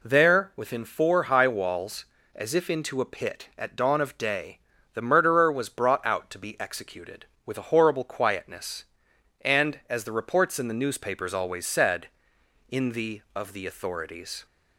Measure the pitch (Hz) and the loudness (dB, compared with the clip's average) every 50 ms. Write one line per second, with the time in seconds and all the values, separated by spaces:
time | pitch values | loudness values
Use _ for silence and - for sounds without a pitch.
0 | _ 113 135 143 156 170 175 190 196 196 _ - 110 - 127 117 113 - - - | _ 4 6 6 8 8 6 4 2 -2 _ -12 -8 -8 -8 -8 -8 -8 -2 0
1 | 156 165 175 180 160 - 135 127 127 131 117 101 92 90 90 87 92 - - - | 2 4 4 2 2 4 4 6 6 4 4 2 0 0 0 -2 -4 -6 -10 -14
2 | - _ _ _ _ _ _ - 107 113 143 175 175 - 170 160 147 - 139 131 | -16 _ _ _ _ _ _ -10 -6 -2 -2 -2 0 0 -4 -4 -4 -4 -2 -2
3 | 123 - - - 127 104 - _ - - _ - 113 107 - - 123 135 143 151 | -4 -4 -4 -6 -6 -6 -6 _ -18 -20 _ -10 -10 -8 -2 0 2 2 2 2
4 | 147 135 - - 117 107 101 92 76 87 - _ _ _ _ _ _ _ _ 113 | 0 -2 -4 -6 -4 -2 -2 -4 -6 -10 -16 _ _ _ _ _ _ _ _ -6
5 | 117 120 143 165 160 165 165 170 165 160 147 131 113 - _ - 120 123 135 - | 0 4 4 4 6 6 4 6 4 4 2 -2 -6 -6 _ 2 4 4 4 2
6 | - 120 107 - - _ - 101 104 107 107 - 104 - - - - - - 90 | 2 -2 -2 -2 -4 _ -16 -12 -12 -12 -8 -10 -10 -10 -10 -14 -14 -14 -16 -16
7 | 87 - 92 - - _ _ _ _ - 104 107 98 - 156 165 160 156 135 131 | -16 -16 -16 -18 -20 _ _ _ _ -10 -10 -10 -4 4 6 8 8 6 4 2
8 | 123 - - - 123 110 101 87 - - 85 87 - - - - - _ _ _ | -6 -8 -2 0 2 2 2 0 -6 -10 -16 -12 -12 -12 -12 -12 -16 _ _ _
9 | _ _ _ _ _ _ _ _ - 135 139 143 147 151 143 - _ _ 123 120 | _ _ _ _ _ _ _ _ -2 0 2 2 2 0 -4 -8 _ _ -6 -6
10 | - 117 110 113 - - - 185 185 180 - - 127 117 110 117 135 143 135 - | -6 -4 -6 -6 -4 0 2 2 2 2 0 -6 -4 -4 -2 -2 -2 -2 -4 -4
11 | - 107 95 - 92 90 95 95 92 90 90 90 85 - - 175 139 98 90 85 | -6 -8 -6 -6 -6 -4 -4 -4 -4 -4 -6 -6 -6 -4 0 2 2 2 2 -2
12 | - - _ _ _ _ _ _ _ _ _ _ _ _ 123 131 131 123 113 117 | -6 -16 _ _ _ _ _ _ _ _ _ _ _ _ -4 -2 -2 -2 -4 -4
13 | 113 110 107 104 _ _ _ 101 104 95 95 101 92 90 - - - 92 90 82 | -6 -6 -8 -12 _ _ _ -10 -10 -8 -10 -10 -10 -10 -10 -6 -8 -6 -6 -6
14 | 82 80 82 85 87 - - - - _ _ _ _ _ _ | -8 -10 -12 -14 -12 -12 -12 -14 -14 _ _ _ _ _ _